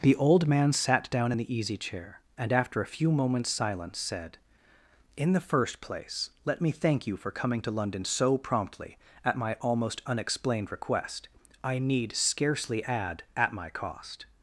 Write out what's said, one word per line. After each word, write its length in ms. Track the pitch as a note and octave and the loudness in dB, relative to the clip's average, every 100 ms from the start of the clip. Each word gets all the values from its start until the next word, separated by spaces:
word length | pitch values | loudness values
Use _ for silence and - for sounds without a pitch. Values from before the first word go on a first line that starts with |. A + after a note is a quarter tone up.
The 140 | C3+ | 6
old 320 | C3+ C#3 F3+ D#3+ | 6 6 6 6
man 260 | C#3+ C#3+ | 4 4
sat 360 | C3+ - C3 - | 2 2 2 2
down 200 | B2 A#2+ | 0 0
in 60 | |
the 180 | A#2 A2+ | 0 -2
easy 240 | A#2 G#2+ G2+ | -4 -4 -6
chair, 440 | - F#2 F#2+ - _ - | -6 -10 -12 -20 _ -8
and 160 | A2+ | 2
after 260 | B2 B2 A2+ | 2 2 -2
a 60 | G2 | -4
few 240 | - D#3+ | 0 2
moments' 380 | D3+ B2+ B2+ A2+ | 4 2 2 0
silence, 500 | - A2 F#2+ E2+ - | -2 -2 -2 -6 -8
said: 380 | - F#2 E2 - _ _ _ _ _ _ _ - | -6 -6 -10 -16 _ _ _ _ _ _ _ -2
'In 160 | D3+ | 2
the 80 | F#3 | 2
first 400 | - C#3+ A2+ - | 2 2 2 -4
place, 500 | - E2+ - - - _ | -10 -10 -8 -8 -8 _
let 160 | - - | -4 0
me 100 | E3 | 0
thank 340 | - E3 C3+ | 2 2 2
you 120 | - F#2+ | 0 -4
for 140 | G2 | -6
coming 300 | - B2+ A#2+ | -4 -2 -2
to 80 | A2+ | -2
London 340 | A2 G#2 G2 | -2 -2 -4
so 320 | F#2 - C3 C3 | -4 2 4 2
promptly, 600 | - A#2 G2 - E2 - - - | 2 -2 -2 -8 -16 -16 -20 -4
at 120 | B2 B2 | -2 0
my 180 | A2 | -2
almost 460 | A2 B2 A#2 A2+ - | -2 0 2 0 -4
unexplained 680 | - A#2+ G2 - C3+ A2+ G2+ | -4 -4 -2 -4 -2 -2 -4
request; 560 | - - G#2+ - - - - _ - | -8 -2 -2 -2 -14 -16 -20 _ -8
I 180 | C3 C3 | -4 -2
need 360 | C3 C3+ A2 | 2 0 0
scarcely 680 | - - - D3 D3 - A2+ | 0 -2 2 0 0 -2 -2
add, 380 | - B2 F#2 E2 - | 0 -2 -2 -6 -8
at 160 | - A#2 | 0 0
my 180 | G2+ E2+ | 0 -8
cost. 560 | - F#2 - - - - _ | -8 -8 -8 -14 -16 -18 _